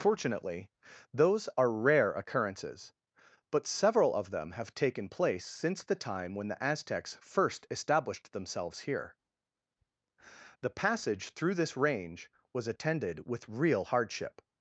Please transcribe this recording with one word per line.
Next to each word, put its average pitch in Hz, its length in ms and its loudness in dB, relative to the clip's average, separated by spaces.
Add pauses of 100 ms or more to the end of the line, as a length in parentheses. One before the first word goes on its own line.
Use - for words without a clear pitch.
Fortunately, 104 680 0 (420)
those 180 340 4 (120)
are 127 120 6
rare 113 420 6
occurrences; 98 800 -4 (600)
but 147 160 2
several 202 480 4
of 95 160 -2
them 85 220 -4
have 117 200 -8
taken 120 360 0
place 123 360 -2
since - 380 -4
the - 100 -2
time 95 400 -4
when 101 140 -4
the 104 120 -4
Aztecs 135 600 -4
first - 500 0
established 123 640 0
themselves 92 560 -6
here." 127 300 -4 (1400)
The 123 80 -2
passage 190 640 -2
through 180 220 0
this 165 200 -2
range 104 560 -2 (220)
was 120 120 -2
attended 117 600 -4
with 117 180 -6
real 113 380 2
hardship. - 640 -2 (180)